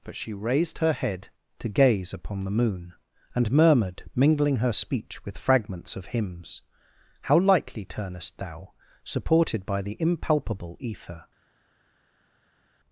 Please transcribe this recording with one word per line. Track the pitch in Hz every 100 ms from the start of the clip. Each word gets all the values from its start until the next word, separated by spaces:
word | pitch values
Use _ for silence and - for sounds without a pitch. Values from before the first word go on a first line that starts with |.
But | -
she | 85 -
raised | 101 110 139 170 -
her | 160
head | 151 117 92 - _ _ _
to | 117
gaze | 101 135 101 90
upon | 92 - 98
the | 95
moon, | 104 120 92 85 - _ _ _
and | 123 110
murmured, | 143 165 139 95 - -
mingling | 120 143 147 147 131
her | 123
speech | 110 - 123 - -
with | - -
fragments | - 131 104 90 -
of | 101 -
hymns: | 120 101 87 87 - _ _ _ _ _ _
"How | - 156
lightly | 190 180 - 113
turnest | 95 - 98 90 - -
thou, | 90 80 90 _ _ _
supported | - 160 - 165 165 107
by | 92 98
the | 98 104
impalpable | 170 170 - 156 - 101 85 -
ether! | 120 107 - 82 - _ _ _ _ _ _ _ _ _ _ _ _ _ _ _ _